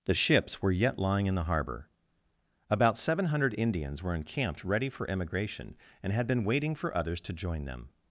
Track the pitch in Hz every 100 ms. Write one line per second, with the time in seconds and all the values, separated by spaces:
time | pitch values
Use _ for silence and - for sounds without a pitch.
0 | - 92 - 147 - - 98 92 120 -
1 | 95 98 98 95 82 80 67 60 - _
2 | _ _ _ _ _ _ _ 107 117 104
3 | - 165 180 147 135 - 113 92 71 71
4 | 90 85 76 - 113 80 92 104 131 -
5 | - 95 87 92 107 - 57 - - _
6 | - 113 120 123 101 139 151 156 170 87
7 | 85 85 - 82 90 80 69 62 60 _
8 | _